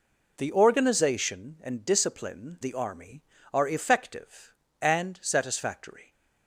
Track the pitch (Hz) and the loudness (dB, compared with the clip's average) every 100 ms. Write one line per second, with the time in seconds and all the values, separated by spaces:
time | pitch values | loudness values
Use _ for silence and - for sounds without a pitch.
0 | _ _ _ - 139 190 220 240 262 220 | _ _ _ -8 -2 6 6 6 2 4
1 | 156 117 - 92 113 160 127 123 104 196 | 2 2 -4 -6 -14 -14 -8 -8 0 2
2 | 170 - 104 87 127 175 131 120 113 87 | 0 -4 -12 -12 -16 -10 -8 -6 -6 -8
3 | 82 147 _ _ - 135 143 156 - 240 | -18 -20 _ _ -4 0 0 -2 2 2
4 | - - - - - _ _ _ 151 165 | 2 -16 -16 -20 -20 _ _ _ 0 0
5 | 185 180 - 147 127 - 117 92 - - | -2 -8 -2 0 0 -6 -6 -8 -16 -20
6 | - _ _ _ | -20 _ _ _